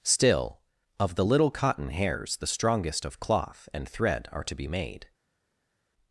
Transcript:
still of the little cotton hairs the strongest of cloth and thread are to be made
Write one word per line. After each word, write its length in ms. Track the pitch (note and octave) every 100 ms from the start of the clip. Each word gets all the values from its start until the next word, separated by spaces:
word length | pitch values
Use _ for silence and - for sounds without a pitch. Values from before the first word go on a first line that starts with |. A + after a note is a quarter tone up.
still 560 | - - C3 D#2+ A#1+ - _ _ _ -
of 160 | G2
the 100 | F2+
little 280 | G2 C#3+ D3+
cotton 380 | - C3+ - C#2
hairs 480 | D2+ G2 C2+ - -
the 100 | -
strongest 580 | - A2+ A2+ D#2+ -
of 140 | D2 -
cloth 500 | - G#2 - - -
and 140 | - -
thread 400 | - A2 B1+ -
are 120 | D2
to 120 | -
be 120 | C2 C#2
made 420 | E2 B1 - - _ _ _ _ _ _ _ _ _ _